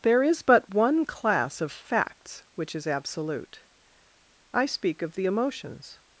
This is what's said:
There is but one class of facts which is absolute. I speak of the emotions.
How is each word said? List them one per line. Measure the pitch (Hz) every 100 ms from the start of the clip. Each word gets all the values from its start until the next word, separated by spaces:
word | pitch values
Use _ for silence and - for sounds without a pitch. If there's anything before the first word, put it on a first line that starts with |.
There | 226 240
is | 285 339
but | - 240 -
one | 196 233 320
class | 311 - 220 175 120 -
of | 151
facts | - - 226 - - - - _
which | - 160
is | 160 156
absolute. | 139 - - 156 139 - - _ _ _ _ _ _ _ _ _
I | -
speak | 277 - 185 156
of | 165
the | 180
emotions. | 190 208 269 - - 117 - - _ _